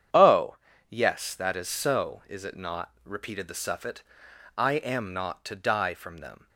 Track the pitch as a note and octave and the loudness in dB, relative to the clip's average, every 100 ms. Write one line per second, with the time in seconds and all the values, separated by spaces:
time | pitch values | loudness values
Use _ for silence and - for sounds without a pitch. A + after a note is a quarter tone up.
0 | _ E3 F#3+ F#2+ A#1+ - _ _ _ A2 | _ 8 10 8 2 -10 _ _ _ 2
1 | A2 - - - F#2 F2+ F2+ - D3 B2+ | 2 2 -10 -4 -4 -4 -6 -4 0 0
2 | E2 - - G2 F#2+ - F2+ E2+ F2 _ | -2 -8 -14 -12 -10 -10 -8 -6 -8 _
3 | - G2+ - G2 E2+ E2 - F2 A#2+ - | -12 -12 -8 -10 -10 -8 -6 -6 -8 -12
4 | _ - - - - - B2+ D3 B2 B2+ | _ -20 -20 -20 -12 -2 0 0 -2 -4
5 | G2+ F#2 F#2 - - G2+ A#2 G#2+ F#2 E2+ | -4 -4 -6 -6 -12 -4 0 2 0 -4
6 | F2 E2 C#2+ - _ | -12 -14 -16 -18 _